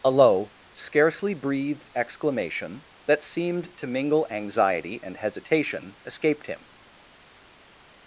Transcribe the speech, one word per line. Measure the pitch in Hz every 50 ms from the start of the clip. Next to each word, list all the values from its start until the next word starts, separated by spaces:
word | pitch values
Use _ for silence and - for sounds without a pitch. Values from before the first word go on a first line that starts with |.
| -
A | 131
low, | 131 139 135 117 98 92 104 - - - - - -
scarcely | - - - - 147 151 165 156 - 196 208 196
breathed | 143 131 139 139 135 139 143 147 - - - -
exclamation, | 123 117 - - - - 151 135 113 92 80 - - - 80 92 135 - - - - -
that | - - - -
seemed | - - 170 175 175 175 175 165 - -
to | - -
mingle | 127 120 131 139 147 151 156 156 -
anxiety | 110 107 104 101 101 113 101 95 92 82 80 - 107 - -
and | 95 92
hesitation, | - 107 104 - 98 - - 160 160 143 - - 80 69 95 98 - -
escaped | 123 - - - 156 147 151 -
him. | - 82 - - - - - - - - - - - - - - - - - - - - - - - - - - - - - -